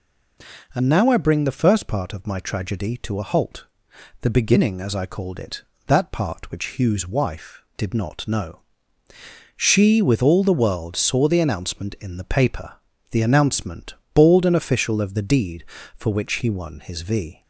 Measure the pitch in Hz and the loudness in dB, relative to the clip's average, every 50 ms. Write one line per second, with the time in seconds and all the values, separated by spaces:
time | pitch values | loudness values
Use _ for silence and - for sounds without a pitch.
0 | _ _ _ _ _ _ _ _ - - - - - _ - 127 127 131 147 175 | _ _ _ _ _ _ _ _ -20 -20 -20 -20 -20 _ -4 -2 2 2 4 4
1 | 226 262 254 208 139 156 156 151 147 139 - - - 175 220 214 - - - 98 | 4 4 4 4 4 2 2 2 2 -2 -2 2 4 4 4 4 0 -2 -4 -4
2 | 92 - - 85 - 107 98 92 - - - 95 95 - 104 87 101 107 120 - | -4 -6 -10 -8 -6 -6 -6 -6 -6 -6 -6 -6 -4 -4 -6 -4 -4 -6 -6 -6
3 | - - 104 98 104 - - 170 123 - - - - _ _ _ _ _ _ - | -6 -6 -4 -6 -4 0 0 0 0 -2 -8 -18 -20 _ _ _ _ _ _ -20
4 | - - - - - 120 104 120 113 104 113 208 175 107 92 92 92 101 98 98 | -20 -20 -18 -4 -4 0 2 2 4 4 4 4 4 2 -2 -4 -8 -6 -4 -6
5 | 92 - - - 92 92 90 87 87 - - - _ _ _ _ _ - 135 170 | -6 -6 -6 -8 -8 -8 -8 -10 -10 -12 -12 -14 _ _ _ _ _ 2 2 2
6 | 190 _ - - 104 82 - - - - - 90 - - - - 127 117 104 95 | 2 _ -6 -6 -4 -6 -6 -10 -12 -14 -10 -10 -10 -10 -4 0 0 0 0 -2
7 | 87 90 98 139 147 95 80 80 - - - - _ _ _ - 107 98 113 113 | -4 -4 -4 -4 -4 -4 -6 -10 -16 -20 -20 -20 _ _ _ -8 -6 -4 -2 -4
8 | 95 78 - - - 107 107 110 90 82 - _ _ _ _ _ _ _ _ _ | -4 -4 -8 -10 -6 -4 -4 -4 -4 -6 -12 _ _ _ _ _ _ _ _ _
9 | _ _ - - - - - - - _ _ - - - - 196 208 214 220 226 | _ _ -20 -20 -20 -20 -20 -20 -20 _ _ -4 -2 0 4 4 4 6 4 4
10 | 202 143 113 - 123 139 170 190 196 196 180 139 117 104 92 87 82 85 87 - | 4 2 2 4 4 4 4 4 4 2 2 2 2 0 0 -4 -6 -8 -6 -4
11 | - - - 127 143 151 170 175 165 147 107 87 92 - - - 98 101 - - | -4 -2 0 2 2 2 2 2 2 0 -2 -4 -6 -8 -8 -6 -8 -8 -8 -10
12 | 107 98 87 90 92 _ - 139 131 117 - - - - - _ _ _ _ _ | -12 -10 -10 -10 -6 _ 2 2 2 2 0 -6 -12 -14 -18 _ _ _ _ _
13 | _ _ - 113 113 113 131 147 147 135 - - - 90 82 82 - - - _ | _ _ -2 0 2 4 4 4 4 2 0 -4 -8 -8 -12 -12 -14 -18 -20 _
14 | _ _ _ 151 151 165 175 185 175 180 175 160 - - 131 113 - - 110 107 | _ _ _ 6 8 8 6 6 4 2 0 0 0 0 -2 -2 0 -2 -2 -2
15 | 104 95 95 110 101 98 143 135 104 87 85 85 - - - - - - - - | -2 -2 -4 -6 0 2 2 0 2 -4 -8 -12 -14 -18 -18 -20 -20 -20 -20 -4
16 | - 117 98 107 101 - - - - 117 104 92 87 80 76 78 - - 90 82 | -4 -2 -2 -2 -2 -4 -6 -4 -2 -2 -2 -4 -8 -10 -14 -14 -14 -12 -10 -10
17 | 82 92 110 110 85 80 - _ _ | -4 -2 -2 -2 -4 -6 -12 _ _